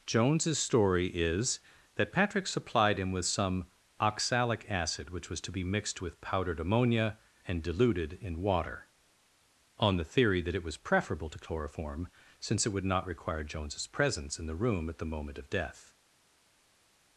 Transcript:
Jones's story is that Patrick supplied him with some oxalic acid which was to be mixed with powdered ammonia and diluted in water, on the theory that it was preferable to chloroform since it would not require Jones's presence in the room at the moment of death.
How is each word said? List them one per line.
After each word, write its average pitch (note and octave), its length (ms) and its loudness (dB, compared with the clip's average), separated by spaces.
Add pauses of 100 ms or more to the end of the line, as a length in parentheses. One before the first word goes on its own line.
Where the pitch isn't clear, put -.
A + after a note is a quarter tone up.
Jones's C#3+ 520 4
story F#2 500 4
is E2+ 520 0 (360)
that G#2 160 0
Patrick G3 360 0
supplied G#2+ 500 2
him F#2+ 140 -2
with F2+ 140 -2
some F#2 420 0 (320)
oxalic A#2 720 0
acid E2 420 -2
which F2+ 180 -8
was F2 120 -6
to - 100 -10
be F#2 120 -4
mixed G2 400 -4
with F2 200 -8
powdered F2+ 400 -2
ammonia A2 580 2 (300)
and F2 140 -2
diluted F2 520 2
in E2+ 280 -6
water, E2+ 460 0 (920)
on G2 180 4
the E2 80 0
theory G2 380 4
that E2+ 120 -2
it F2+ 100 -4
was D#2+ 120 -6
preferable F2 540 0
to - 80 -14
chloroform D#2 680 -6 (300)
since - 280 -2
it G#2+ 60 0
would F#2+ 120 -2
not F#2 220 2
require E2 360 -4
Jones's D2+ 440 -8
presence D2+ 520 -2
in E2 80 -8
the D#2+ 100 -4
room F2+ 340 0
at - 80 -12
the E2+ 80 -4
moment D2 320 -6
of C#2 100 -14
death. - 460 -4 (1200)